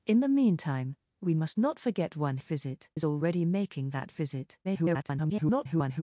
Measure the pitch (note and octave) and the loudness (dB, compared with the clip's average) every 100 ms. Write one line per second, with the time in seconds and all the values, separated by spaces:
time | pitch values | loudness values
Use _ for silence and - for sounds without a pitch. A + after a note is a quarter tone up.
0 | - A3+ C#4 C#4 B3 E3 D#3 C3 C3 C#3 | 4 4 4 4 4 4 0 -2 -4 -8
1 | _ _ F3+ D#3+ D#3+ - C4+ - B3+ F#3+ | _ _ 0 2 2 2 0 0 -2 -2
2 | E3 D3+ D3 C3 - D3+ C3+ C3 - - | -4 -2 -2 -2 -4 -6 -4 -10 -10 -2
3 | D#3 D3 E3 F3 E3+ F#3+ G3 D3 C3+ C3+ | -2 0 0 0 0 0 -2 -4 -4 -6
4 | - - D3+ C3+ - - F#3 F#3+ E3 D#3+ | -8 -6 -4 -4 -10 -8 -4 0 2 0
5 | - C#3 D#3 G3+ D3+ B3+ - E3 C3+ C3 | -2 -2 0 0 2 0 0 -2 -2 -4
6 | - | -10